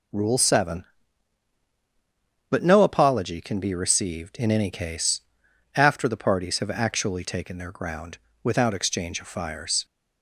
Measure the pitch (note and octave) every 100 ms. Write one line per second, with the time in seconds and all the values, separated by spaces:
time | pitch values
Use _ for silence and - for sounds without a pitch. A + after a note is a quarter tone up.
0 | _ G2+ G#2 B2+ - B2 F2 E2+ - _
1 | _ _ _ _ _ _ _ _ _ _
2 | _ _ _ _ _ C3 E3+ G#3 F#3+ -
3 | C#3+ B2 F2+ E2+ - G#2+ G2 F2+ F#2 -
4 | F#2+ D#2+ E2 - A2+ G#2+ G2 - E2+ E2
5 | - - _ _ _ _ _ - C#3+ -
6 | B2 A2 - F#2+ F2+ - G2+ G2+ A2+ -
7 | G#2+ F2+ F2 F#2 E2+ F2+ F2+ - F2 D#2+
8 | E2 - _ _ A#2+ B2 A#2 G2 - -
9 | E2+ E2+ - G#2 E2 D#2 D#2+ - - _
10 | _ _